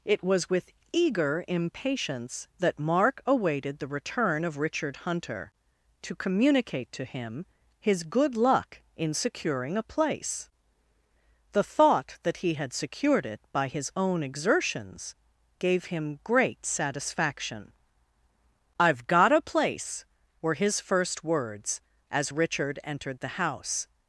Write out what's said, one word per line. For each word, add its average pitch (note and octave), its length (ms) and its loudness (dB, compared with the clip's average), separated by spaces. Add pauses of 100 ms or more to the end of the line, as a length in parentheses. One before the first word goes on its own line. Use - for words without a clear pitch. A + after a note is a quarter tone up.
It G3 180 0
was F3+ 260 2
with F3+ 220 0 (200)
eager F3+ 560 2
impatience E3+ 1000 -4 (120)
that E3+ 200 2
Mark F3 460 2
awaited D3+ 540 0
the D3 80 -6
return D#3 560 0
of D#3+ 140 -4
Richard D3 400 -4
Hunter, C#3 540 -6 (500)
to - 140 -10
communicate A#3 760 2
to - 140 -6
him A#2+ 400 -8 (340)
his F#3+ 240 2
good B3 320 2
luck A#3 460 2 (160)
in D#3+ 160 0
securing D3+ 640 -2
a A3 60 -2
place. - 680 -2 (1000)
The G3+ 120 2
thought C4 600 4
that E3+ 140 0
he E3+ 180 -2
had C#3 180 -6
secured A#3 520 0
it G#2+ 160 -8 (100)
by C#3 160 0
his C#3 280 -6
own F#3 280 0
exertions C#3 920 -2 (440)
gave F3+ 260 2
him D3+ 380 -4
great A3+ 420 0
satisfaction. C#3+ 1080 -4 (1080)
"I've D#3 260 4
got F3+ 260 6
a D#4 100 6
place," - 640 -2 (360)
were D#3+ 140 0
his G3+ 240 0
first - 440 0
words, B2 580 -2 (280)
as C#3+ 240 0
Richard D#3 500 -2
entered C#3+ 380 -8
the B2+ 160 -8
house. - 520 -4 (200)